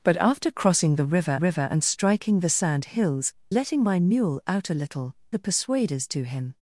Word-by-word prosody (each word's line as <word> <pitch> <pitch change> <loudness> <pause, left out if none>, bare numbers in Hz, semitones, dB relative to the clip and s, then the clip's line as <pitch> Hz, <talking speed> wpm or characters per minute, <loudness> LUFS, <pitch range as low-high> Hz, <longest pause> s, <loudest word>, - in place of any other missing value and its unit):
But 175 -1 +4
after 270 - +2
crossing 175 - +3
the 145 -1 0
river 155 -2 0
river 160 -2 0
and 155 -1 0
striking 205 +4 +2
the 175 -2 0
sand 150 -4 +1
hills, 160 -12 -1 0.2
letting 265 +5 0
my 195 -4 +2
mule 180 - +1
out 190 0 -2
a - - -1
little, 140 -3 -7 0.2
the 220 - -3
"persuaders" 200 - -1
to 140 -3 -4
him. 130 +1 -8
175 Hz, 185 wpm, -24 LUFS, 145-205 Hz, 0.2 s, But